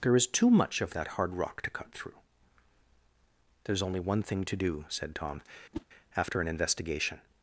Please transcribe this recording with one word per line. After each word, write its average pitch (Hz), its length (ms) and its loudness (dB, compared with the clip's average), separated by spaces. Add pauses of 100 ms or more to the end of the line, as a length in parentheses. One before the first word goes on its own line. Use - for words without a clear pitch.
There 123 140 6
is 123 100 6
too - 240 4
much 208 320 6
of 98 120 -4
that 80 160 -4
hard 90 260 -2
rock - 260 -4
to - 80 -6
cut - 220 -10
through." - 260 -14 (1500)
"There's 98 180 0
only 92 160 -2
one 98 240 0
thing 95 220 -2
to - 100 -2
do," 85 340 -2
said 78 240 -8
Tom, 73 300 -6 (720)
after 90 240 0
an 82 80 0
investigation. 82 720 -2 (240)